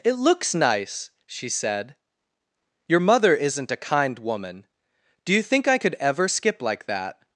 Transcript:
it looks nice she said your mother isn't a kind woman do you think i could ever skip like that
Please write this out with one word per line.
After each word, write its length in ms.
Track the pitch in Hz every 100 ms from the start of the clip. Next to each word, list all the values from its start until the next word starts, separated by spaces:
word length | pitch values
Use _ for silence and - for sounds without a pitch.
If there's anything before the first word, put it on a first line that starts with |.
it 100 | 233
looks 400 | 254 269 349 -
nice 580 | 170 139 104 98 - - _
she 240 | _ - 123
said 460 | - 110 104 104 - _ _ _ _ _ _ _ _ -
your 120 | 170
mother 360 | 180 240 208 135
isn't 360 | 143 143 127
a 40 | 123
kind 420 | - 147 139 117
woman 480 | 113 110 92 92 _ _ _ _ _ _ -
do 80 |
you 80 | 202
think 260 | 208 269 269
i 100 | 262
could 180 | 196
ever 340 | - 139 139 185
skip 360 | - 220 208
like 240 | 117 104 -
that 300 | 98 95 - _